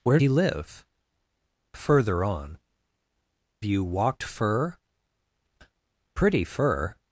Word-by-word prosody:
"Where 125 +4 +6
he 140 -3 +5
live?" 155 - 0 0.9
"Further 110 - +2
on." 85 -5 -6 1.1
"You 100 -2 0
walked 100 +9 -1
fur?" 125 +11 -2 1.4
"Pretty - - +3
fur." - - -1
110 Hz, 85 wpm, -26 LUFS, 95-140 Hz, 1.4 s, Where